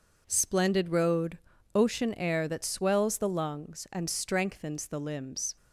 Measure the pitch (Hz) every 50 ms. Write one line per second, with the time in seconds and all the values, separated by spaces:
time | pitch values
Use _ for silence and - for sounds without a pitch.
0 | _ _ _ _ _ _ - - - - - 185 180 190 196 190 180 170 165 170
1 | 170 170 170 165 165 165 170 - _ - _ _ _ _ _ 208 226 233 - -
2 | 247 226 208 - 180 170 165 160 160 151 165 - - - - - 185 190 202 202
3 | 208 220 208 - 220 202 185 165 160 151 147 147 156 165 160 - - - - 180
4 | 170 160 - - - - 190 185 190 196 - - - 156 151 151 - - - 147
5 | 147 151 151 143 131 131 - - - - - _ _ _